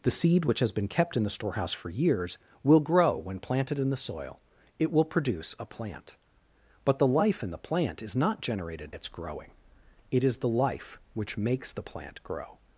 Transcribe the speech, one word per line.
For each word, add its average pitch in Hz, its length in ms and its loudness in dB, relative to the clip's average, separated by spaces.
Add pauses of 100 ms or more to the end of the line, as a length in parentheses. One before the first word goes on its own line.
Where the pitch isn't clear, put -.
The 127 80 4
seed 170 340 4
which 120 140 2
has 113 120 2
been 101 160 0
kept 170 280 0
in 117 80 2
the 104 60 0
storehouse 98 440 0
for - 160 -6
years 98 480 0 (260)
will 156 160 8
grow 151 380 4
when 92 220 -6
planted 131 400 -2
in 135 100 0
the 135 80 0
soil; 71 420 -4 (400)
it 160 120 2
will 156 140 4
produce 131 540 -2
a 110 60 -8
plant. - 520 -10 (680)
But 135 140 4
the 139 100 4
life 175 360 2
in 92 80 -6
the 85 60 -8
plant 151 440 -2
is 110 140 -10
not 165 260 0
generated 85 520 -6
its - 140 -10
growing; 78 440 -10 (600)
it 127 120 2
is 131 140 2
the 123 120 -2
life 117 500 -2 (140)
which 107 240 -4
makes 120 340 -2
the - 120 -8
plant - 420 -14
grow. - 340 -8 (200)